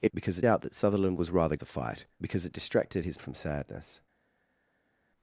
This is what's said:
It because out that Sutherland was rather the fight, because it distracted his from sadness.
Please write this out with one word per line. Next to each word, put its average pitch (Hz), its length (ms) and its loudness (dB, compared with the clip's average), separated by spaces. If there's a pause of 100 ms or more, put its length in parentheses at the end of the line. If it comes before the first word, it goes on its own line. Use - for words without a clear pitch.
It - 100 4
because 90 340 -4
out 107 160 6
that - 140 -8
Sutherland 98 420 4
was 85 140 0
rather 80 280 4
the - 80 -12
fight, 60 400 -6 (120)
because 90 280 -2
it - 60 -8
distracted - 520 -2
his 87 180 -6
from - 140 -10
sadness. - 680 -6 (1200)